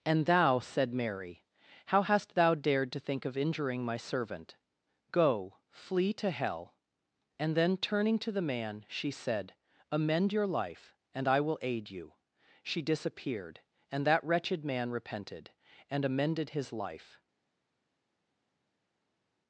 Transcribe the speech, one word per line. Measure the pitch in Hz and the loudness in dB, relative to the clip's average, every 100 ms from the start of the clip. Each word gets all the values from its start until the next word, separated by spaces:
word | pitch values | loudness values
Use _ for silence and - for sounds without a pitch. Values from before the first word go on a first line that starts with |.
"And | 156 156 | 4 4
thou," | 151 180 156 127 | 6 6 6 4
said | - - 127 | 2 -2 0
Mary, | 123 117 98 90 87 _ _ _ - | 0 -2 -4 -8 -14 _ _ _ -20
"how | - 196 | 2 2
hast | 190 208 - | 4 2 2
thou | 180 165 | 4 4
dared | 160 147 135 131 | 4 2 2 0
to | 139 | -4
think | - 135 | -4 -4
of | 139 131 | -4 -2
injuring | 151 156 139 123 | -2 0 -2 -2
my | 120 117 | -2 -4
servant? | - 135 113 90 82 - _ _ _ _ _ | -4 -4 -4 -8 -12 -20 _ _ _ _ _
Go, | 175 156 110 95 _ _ | 4 4 4 -4 _ _
flee | - - 185 190 | -20 -4 0 0
to | 214 202 | 0 -4
hell." | 135 117 85 87 _ _ _ _ _ _ - | 0 -2 -4 -10 _ _ _ _ _ _ -4
And | 156 | 0
then | 160 170 185 | 2 2 2
turning | - 208 214 220 | 0 0 2 0
to | - | 0
the | 196 | -2
man, | 165 123 110 104 - | -2 -2 -4 -8 -10
she | - 147 | -6 -6
said: | - - 107 95 _ _ _ _ | -4 -4 -4 -4 _ _ _ _
"Amend | 151 156 160 196 | 0 2 2 2
your | 208 202 | 0 0
life, | 139 92 82 - _ _ | -2 -4 -8 -20 _ _
and | 131 131 | -2 2
I | 135 | 4
will | 151 156 | 2 -2
aid | 127 117 104 | -2 -4 -6
you." | 95 78 _ _ _ _ _ | -12 -12 _ _ _ _ _
She | - 170 | -6 -4
disappeared, | 143 151 - - 143 110 85 80 _ _ _ | -2 -2 -2 -6 -6 -6 -6 -16 _ _ _
and | 139 143 | 0 2
that | 160 | 2
wretched | 151 170 - 175 | 2 -2 0 -4
man | 147 127 120 | -2 -2 -2
repented, | 120 - 107 98 85 85 _ _ - _ | -4 -4 -8 -8 -12 -16 _ _ -20 _
and | 143 | -2
amended | 139 131 147 160 151 | 0 0 0 -2 -4
his | 147 127 | -6 -6
life. | 113 98 80 - - _ _ _ _ _ _ _ _ _ _ _ _ _ _ _ _ _ _ _ _ _ _ | -6 -8 -8 -18 -20 _ _ _ _ _ _ _ _ _ _ _ _ _ _ _ _ _ _ _ _ _ _